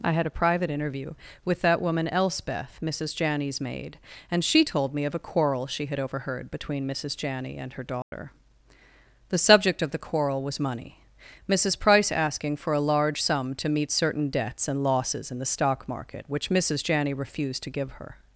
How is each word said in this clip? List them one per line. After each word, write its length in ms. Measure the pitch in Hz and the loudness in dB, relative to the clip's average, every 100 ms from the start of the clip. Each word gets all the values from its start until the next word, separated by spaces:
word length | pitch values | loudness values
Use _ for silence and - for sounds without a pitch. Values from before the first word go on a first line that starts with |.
I 80 | 202 | 2
had 120 | 160 | 2
a 140 | 156 - | 0 2
private 320 | 170 175 175 | 2 2 0
interview 420 | 147 151 135 127 - - - | -2 -4 -4 -8 -12 -18 -8
with 160 | - 175 | -2 2
that 200 | 170 170 | 4 4
woman 260 | 175 165 160 | 2 0 2
Elspeth, 720 | 180 190 - - 107 - - | 2 2 0 -6 -6 -8 -6
Missus 320 | 160 147 156 | -6 -4 -6
Janney's 480 | - 156 147 143 135 | -2 0 0 -2 -4
maid, 360 | 131 131 151 - - - - | -6 -6 -10 -14 -20 -20 -2
and 120 | 175 | 0
she 220 | 165 320 | 4 4
told 300 | 302 156 135 | 4 2 0
me 100 | 147 | 0
of 100 | 143 | -2
a 60 | - | -4
quarrel 480 | - 175 147 131 135 | -2 2 2 2 -4
she 200 | - 143 | -6 -4
had 120 | 139 | -4
overheard 520 | 135 135 135 123 127 | -4 -4 -6 -8 -8
between 360 | 170 - 143 135 | -8 -4 -4 -2
Missus 280 | 139 147 | -4 -6
Janney 420 | - 147 131 131 143 | -4 -4 -4 -6 -8
and 160 | 131 | -8
her 100 | - | -10
daughter. 480 | 127 123 - - - - _ _ _ - - - - _ - | -6 -6 -6 -12 -12 -16 _ _ _ -20 -20 -20 -20 _ -4
The 80 | 175 | 0
subject 440 | - 214 190 - | 6 6 6 0
of 100 | 147 | -2
the 60 | 151 | -4
quarrel 440 | - 160 143 135 | -2 0 2 0
was 180 | 139 - | -2 -2
money, 380 | 143 120 - - - - - - - | -2 -2 -10 -18 -20 -20 -20 -14 0
Missus 280 | 196 196 | 2 2
Price 360 | - 214 208 208 | 4 8 8 6
asking 460 | 160 156 - 151 147 | 0 0 0 -4 -2
for 160 | - | 0
a 60 | 147 | 2
large 440 | 147 147 151 147 | 4 4 2 0
sum 340 | - 147 131 | 0 0 0
to 140 | 135 156 | -2 0
meet 240 | 151 147 | 0 2
certain 360 | - 156 - 143 | 2 2 2 0
debts 380 | 135 110 - - | 0 -2 -4 -2
and 140 | 139 | 0
losses 480 | 139 131 123 - - | 2 2 0 -6 -6
in 80 | 123 | -6
the 80 | 131 | -4
stock 420 | - 139 135 - | 0 2 0 -4
market 360 | 120 - 104 110 | -8 -8 -12 -6
which 220 | 143 - | -4 2
Missus 320 | 180 - 147 | 2 2 -2
Janney 320 | - 151 143 | 0 0 0
refused 480 | 139 135 - 139 127 | -2 -6 -4 -4 -4
to 80 | 143 | -6
give 220 | 139 135 | -4 -6
her. 240 | - - - _ | -8 -16 -16 _